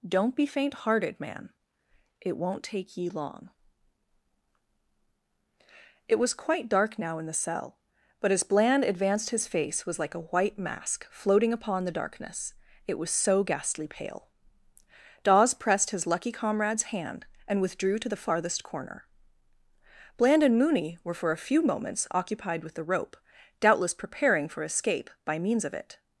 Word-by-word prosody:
don't 195 +7 +1
be 295 - +3
faint 285 -1 -2
hearted, 225 -4 0
man. - - -11 0.7
It - - -4
won't 185 +2 -4
take 195 -4 -7
ye 175 -1 -3
long." 175 - -9 2.6
It 450 - +4
was 245 -1 +2
quite 320 -7 -2
dark 215 +1 +3
now 165 -7 -5
in 160 - -8
the 160 - -9
cell, 165 +1 -3 0.4
but 200 - +2
as 190 -2 +4
Bland 235 +7 +5
advanced 200 +2 +1
his 230 0 0
face 160 -5 -2
was 175 -2 -5
like 155 +1 -4
a 165 -1 -9
white 185 +4 +1
mask 190 -1 -4
floating 210 +4 +3
upon 195 -5 -3
the 180 - -3
darkness, - - -7 0.3
it - - -3
was - - -4
so 195 -2 +4
ghastly 160 -4 -2
pale. - - -12 0.9
Dawes 205 +5 +8
pressed 200 -4 +2
his 185 -5 -3
lucky 175 +8 -1
comrade's 215 0 0
hand, 200 -9 -7 0.2
and 200 -1 0
withdrew 190 +2 0
to 250 - -5
the 205 - -2
farthest 170 -2 -2
corner. - - -11 1.1
Bland 275 +6 +6
and 265 -6 +6
Mooney 255 - +2
were 175 - -5
for 170 -1 -1
a 160 - -5
few 300 +4 +4
moments 285 -1 -1
occupied 180 -3 -3
with 160 -1 -13
the 165 - -6
rope 185 +3 -3 0.4
doubtless 210 -5 +5
preparing 265 - +1
for 150 - -8
escape 75 - -1 0.2
by 155 - -1
means 215 +6 0
of - - -6
it. - - -11
200 Hz, 160 wpm, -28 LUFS, 175-230 Hz, 2.6 s, Dawes